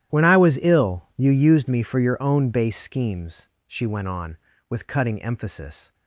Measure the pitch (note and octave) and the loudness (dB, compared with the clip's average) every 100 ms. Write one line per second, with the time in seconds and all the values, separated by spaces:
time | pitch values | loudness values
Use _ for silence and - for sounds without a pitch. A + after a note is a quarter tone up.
0 | _ D3+ E3+ F#3+ F3+ C3 E3+ E3 G#2 F2+ | _ 2 4 6 6 4 2 4 2 -4
1 | _ - C3+ C3+ D3+ D#3+ C3 A#2+ A2 C3 | _ -2 2 4 4 4 2 -4 -2 0
2 | B2 B2 C#3 C#3+ C3 A#2+ A2+ - - C3+ | 0 0 0 0 0 0 -2 -4 -6 -4
3 | A#2+ F2+ E2+ - - _ _ - A2+ G#2 | -4 -6 -10 -14 -20 _ _ -6 -4 -4
4 | G2 F2+ E2 D#2+ _ _ _ A#2 - C#3+ | -6 -6 -8 -14 _ _ _ -10 -6 -4
5 | A#2+ A2 A2+ A#2+ G#2 - D2 - - _ | -2 -4 -6 -8 -8 -8 -10 -14 -18 _